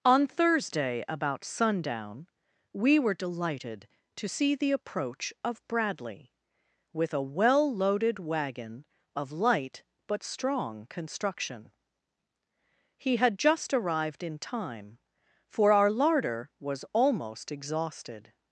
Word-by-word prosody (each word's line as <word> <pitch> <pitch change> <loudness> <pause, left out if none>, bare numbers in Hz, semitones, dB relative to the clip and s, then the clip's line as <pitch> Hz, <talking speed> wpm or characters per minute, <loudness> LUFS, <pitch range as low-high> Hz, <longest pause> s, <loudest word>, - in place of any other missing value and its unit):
On 260 +2 +8
Thursday, 260 - +2
about 145 -3 -3
sundown, 145 - -2 0.5
we 265 +9 +6
were 230 -9 +3
delighted 165 - -5 0.3
to 205 - -5
see 285 +8 +1
the 280 0 +1
approach 135 - -3
of 240 -1 -4
Bradley 200 - -3 0.6
with 160 0 -1
a 145 - 0
well 235 - +4
loaded 205 +1 +1
wagon 140 -7 -5 0.3
of 140 -1 -5
light 165 - +1 0.2
but 210 0 -3
strong 245 - -3
construction. 175 - -6 1.3
He 260 -3 0
had 235 -4 +4
just 305 +1 +3
arrived 160 - -1
in 155 -3 -6
time, 120 - -8 0.5
for 210 -1 +4
our 205 -1 +7
larder 230 - +1
was 140 -1 -5
almost 220 - +1
exhausted. 150 -6 -6
175 Hz, 115 wpm, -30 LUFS, -, 1.3 s, On